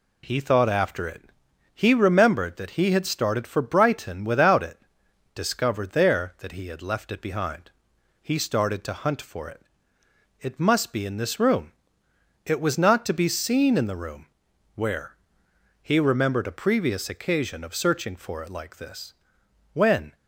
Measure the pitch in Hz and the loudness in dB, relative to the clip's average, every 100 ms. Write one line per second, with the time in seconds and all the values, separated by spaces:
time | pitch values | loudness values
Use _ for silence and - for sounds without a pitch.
0 | _ _ - 127 139 127 120 101 98 - | _ _ -6 -6 2 4 4 2 0 -4
1 | 85 - _ _ _ _ _ - 214 254 | -8 -10 _ _ _ _ _ 0 4 6
2 | 196 180 226 139 87 - 95 - 196 185 | 6 8 6 4 -4 -8 -8 -2 2 2
3 | 185 - 107 110 - 156 123 175 233 220 | -2 -2 0 0 -2 -4 0 4 4 2
4 | - 92 107 120 170 180 82 - _ _ | -6 -6 -2 4 4 4 0 -14 _ _
5 | _ _ _ - 95 - 123 107 98 147 | _ _ _ -8 -8 -2 -2 -2 -4 2
6 | 185 101 90 _ 92 87 90 82 90 107 | 2 2 -4 _ -14 -12 -12 -10 -6 -6
7 | - 98 101 101 87 76 - _ _ _ | -6 -10 -8 -6 -6 -8 -18 _ _ _
8 | _ _ - 156 - 120 104 101 - 95 | _ _ -6 -4 -2 0 0 -2 -6 -4
9 | 147 143 - 85 78 - _ _ _ _ | -4 -4 -10 -12 -12 -16 _ _ _ _
10 | _ _ _ _ 131 - 180 233 - 110 | _ _ _ _ -12 0 2 2 0 -6
11 | 98 101 117 - 247 190 80 _ _ _ | -6 -6 -6 0 2 0 -4 _ _ _
12 | _ _ _ _ - 147 151 139 185 226 | _ _ _ _ -4 -2 0 4 4 4
13 | - 175 170 - - 254 277 208 110 90 | 0 0 0 -2 -2 2 4 2 0 -4
14 | 82 73 73 _ _ _ _ - 110 82 | -10 -12 -20 _ _ _ _ -4 -4 -4
15 | 73 _ _ _ _ _ _ _ - 151 | -8 _ _ _ _ _ _ _ 0 2
16 | 143 127 135 123 98 - 196 226 160 98 | 4 2 2 0 -4 -4 0 0 0 -2
17 | - - - 165 120 82 82 - 175 - | -8 -8 -4 -2 -4 -8 -10 -2 0 0
18 | 110 90 - 80 80 90 80 - 78 80 | -6 -10 -10 -10 -8 -12 -12 -14 -16 -14
19 | - _ _ _ _ _ _ 147 220 143 | -18 _ _ _ _ _ _ 0 2 2
20 | 76 _ | -2 _